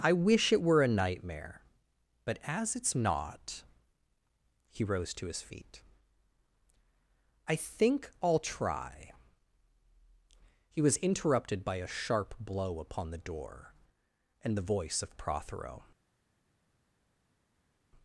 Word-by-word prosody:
I 160 +2 +7
wish 215 +7 +6
it 215 - +6
were 165 -2 +7
a 135 - +6
nightmare. 90 -7 -2 0.6
But, - - -3
as 225 0 -1
it's 250 -7 +1
not" 115 -6 -2 1.0
he - - -4
rose 100 -5 -2
to - - -8
his - - -5
feet - - -17 1.6
"I 160 - +3
think 230 - +2
I'll 170 -3 +4
try" 155 - -5 1.6
He - - -1
was 145 -3 +6
interrupted 145 - +1
by 100 -2 -2
a 90 +1 -6
sharp 110 -5 -1
blow 95 -5 -5
upon 80 +1 -8
the 85 - -9
door 80 -3 -11 0.7
and 110 -2 -1
the 95 -3 -4
voice 100 -7 0
of - - -12
Prothero. - - -7
115 Hz, 115 wpm, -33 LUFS, -, 1.6 s, I